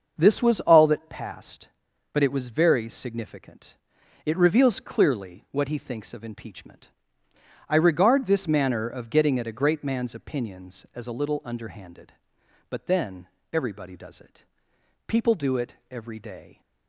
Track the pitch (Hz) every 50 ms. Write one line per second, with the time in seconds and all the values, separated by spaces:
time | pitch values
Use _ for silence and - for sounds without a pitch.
0 | _ _ _ - 156 208 214 - 240 233 233 - - - 165 156 156 147 151 -
1 | _ _ - - 120 104 92 95 - - - - - _ _ _ _ _ _ _
2 | _ _ _ 147 143 131 135 139 127 123 110 151 165 170 147 123 113 113 - -
3 | - 120 113 117 110 - - 101 - - - - - - - _ _ _ _ _
4 | _ _ _ _ _ 147 165 180 175 175 165 240 277 247 - - _ - - -
5 | 190 151 127 101 95 92 87 98 _ _ - 139 143 135 151 143 _ - 123 110
6 | 104 - - 107 107 113 104 - - 107 98 - - - 90 _ - _ _ _
7 | _ _ _ _ _ _ _ _ _ _ - _ - - 151 156 160 175 151 143
8 | 185 226 262 277 247 180 196 190 - 160 151 147 139 131 123 110 110 117 123 131
9 | 117 117 127 151 151 151 131 127 117 117 110 - 135 147 160 151 - 143 135 127
10 | 123 117 - 110 _ - - 143 120 104 95 92 90 92 - - - _ _ 123
11 | 110 120 117 123 147 147 151 143 _ 120 120 113 113 107 85 104 95 87 85 82
12 | 82 _ _ _ _ _ _ _ _ _ _ _ _ _ 127 117 _ - 185 185
13 | 135 101 92 90 90 _ _ _ _ _ - 165 139 113 101 104 95 90 92 90
14 | 92 85 - - - _ _ - _ _ _ _ _ _ _ _ _ _ _ _
15 | _ - - 233 - 233 220 160 143 135 127 123 123 - - _ _ _ 127 120
16 | 110 117 110 107 104 110 95 82 85 92 95 _ _ _ _ _ _